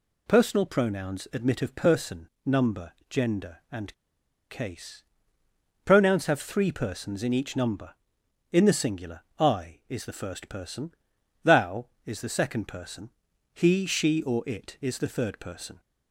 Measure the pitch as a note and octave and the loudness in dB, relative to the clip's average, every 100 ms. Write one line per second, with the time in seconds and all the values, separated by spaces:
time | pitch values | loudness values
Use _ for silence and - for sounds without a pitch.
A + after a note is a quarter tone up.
0 | _ _ - A3+ - G#3 F#3+ - A#2+ G2 | _ _ 4 4 4 0 0 0 -2 -2
1 | F#2+ F#2+ - B2 A#2+ B2 C3 - F3 D#3 | -6 -8 -8 -2 -2 0 -4 0 2 2
2 | - F2 E2 _ - C3+ B2 G2 E2 _ | -2 -14 -16 _ 0 2 2 0 -12 _
3 | _ - A#2+ G#2 F#2 E2 _ A#2+ G2+ _ | _ -2 -2 -2 -6 -16 _ -12 -12 _
4 | _ _ _ _ _ - A2 E2+ - - | _ _ _ _ _ -10 -10 -10 -18 -20
5 | _ _ _ _ _ _ _ _ - G3 | _ _ _ _ _ _ _ _ 6 8
6 | G3 F#3 - C#3+ - G#3 G3 - G#2 F2+ | 8 4 0 -4 -2 -2 -2 -2 -6 -6
7 | - G2 B2 B2 C3+ C3+ A#2+ G2+ - _ | -8 -4 0 0 0 0 0 0 -8 _
8 | _ _ _ _ _ F3 G#3 F#3+ B2 F#2+ | _ _ _ _ _ 4 4 4 -2 -6
9 | F2 E2+ _ - D#3 G2+ D#2+ E2 _ A#2+ | -12 -14 _ 2 2 2 -6 -20 _ -10
10 | - - G2+ F2+ - G2+ F2+ - D#3+ _ | -10 -10 -8 -10 -12 -12 -10 -10 -10 _
11 | _ _ _ _ D#3 D3 F2+ G2+ B2 _ | _ _ _ _ 6 6 6 -8 -10 _
12 | - A2 A#2+ - C#3 A#2 F#2+ F2+ F2 - | -12 -8 -6 -2 -2 -2 -6 -12 -14 -16
13 | G#2+ _ _ _ _ - E3+ F#3+ F#3+ - | -18 _ _ _ _ 2 4 4 0 0
14 | D#3+ D#3 C#3 A#2 - G2+ - - C3+ - | 2 0 -2 -4 -4 -8 -10 -8 -8 -6
15 | D3 - A2 - F#2 F2 - F2+ _ _ | -6 -4 -6 -6 -14 -14 -16 -18 _ _
16 | _ | _